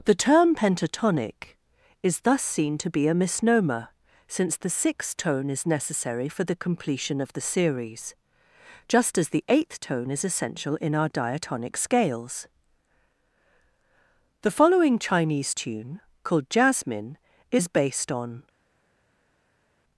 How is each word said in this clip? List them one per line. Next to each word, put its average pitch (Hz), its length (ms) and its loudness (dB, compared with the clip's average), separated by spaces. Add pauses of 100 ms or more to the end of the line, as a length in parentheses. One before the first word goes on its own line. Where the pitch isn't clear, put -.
The 208 100 6
term 320 400 6
pentatonic 190 1040 0 (440)
is 180 200 0
thus 262 200 2
seen 151 360 -2
to 170 120 -6
be 151 180 2
a 160 60 2
misnomer 180 760 0 (400)
since 185 260 -2
the 185 140 -6
sixth - 480 -4
tone 139 320 -2
is 135 160 -4
necessary 135 640 -2
for 185 160 -4
the 175 100 -2
completion 151 640 -4
of 135 140 -6
the 139 80 -6
series, 127 760 -4 (720)
just 233 300 4
as 170 100 2
the - 220 -2
eighth - 320 2
tone 127 280 -4
is 139 140 -4
essential 143 540 -4
in 151 180 -2
our 156 140 2
diatonic 123 680 -4
scales. 131 720 -2 (1900)
The 208 100 0
following 320 480 6
Chinese 160 540 0
tune 120 460 -8 (240)
(called 151 260 0
"Jasmine") 139 680 0 (340)
is 175 160 2
based 139 420 -2
on 120 340 -6 (1500)